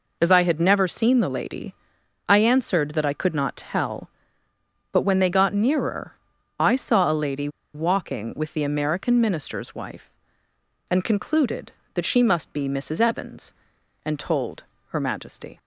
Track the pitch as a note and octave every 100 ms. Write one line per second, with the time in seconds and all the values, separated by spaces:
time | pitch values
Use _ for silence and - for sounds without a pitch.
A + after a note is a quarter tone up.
0 | _ _ E3+ F3+ F3 D#3 F3 G3 F#3 -
1 | A3+ B3+ D#3+ B2+ - - F#3+ _ _ _
2 | _ _ - G#3 A3 C4 - E3+ D3 D3+
3 | D3 C#3+ F3+ D#3 C#3 - - F#3 B2+ G#2+
4 | - _ _ _ _ _ _ _ _ F#3+
5 | F3+ F#3+ F#3 F#3+ F#3+ G3+ A#3 D4+ C#3+ -
6 | - _ _ _ _ - E3 C4 - G#3+
7 | E3 D#3 D3 C#3 D3 - _ D3 E3 F#3+
8 | - A#2+ A2 - D3+ - C#3+ D3 D3 F3+
9 | - A#3+ A3+ E3 - G2+ A#2+ C3 G#2 -
10 | - _ _ _ _ _ _ _ _ F#3
11 | - G3+ - D#4+ B3+ A2+ - _ _ -
12 | E3+ B3 A#3+ E3+ - D3+ C#3 C#3 - E3
13 | A#3 - - - - _ _ _ _ _
14 | D#3 D3+ - D3+ A2+ D#2 _ _ _ D#3
15 | C#3 G#2+ - - - -